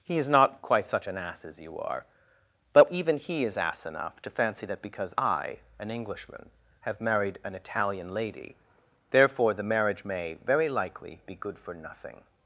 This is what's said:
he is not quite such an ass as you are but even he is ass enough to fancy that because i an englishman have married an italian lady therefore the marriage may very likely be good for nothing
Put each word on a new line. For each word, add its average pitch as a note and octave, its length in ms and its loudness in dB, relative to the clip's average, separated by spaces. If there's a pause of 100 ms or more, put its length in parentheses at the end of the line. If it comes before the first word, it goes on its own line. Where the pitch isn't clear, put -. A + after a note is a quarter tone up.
he F3 140 -2
is C#3 120 0
not C#3 320 6
quite A2 240 4
such - 220 -2
an F#2+ 100 -6
ass F2 280 -10
as D#2+ 140 -14
you D#2+ 180 -12
are D2+ 280 -6 (680)
but - 180 10
even E3 260 0
he D#3 260 -4
is G#2 140 -4
ass F2 280 -4
enough D#2+ 380 -10
to G#2 80 -10
fancy A2 340 -2
that F#2+ 160 -8
because G2 360 -8
i F2 420 -2 (180)
an G#2+ 140 -10
englishman A2+ 580 -10 (320)
have A2 200 -6
married G#2 420 0
an G2 120 -8
italian F#2+ 580 -4
lady G#2 440 -6 (540)
therefore C3 420 6
the G2+ 100 -4
marriage G#2+ 420 0
may F2 400 -6
very D3 240 2
likely F#2 560 -6
be F#2+ 100 -12
good G2 220 -8
for - 160 -12
nothing D#2 500 -14 (220)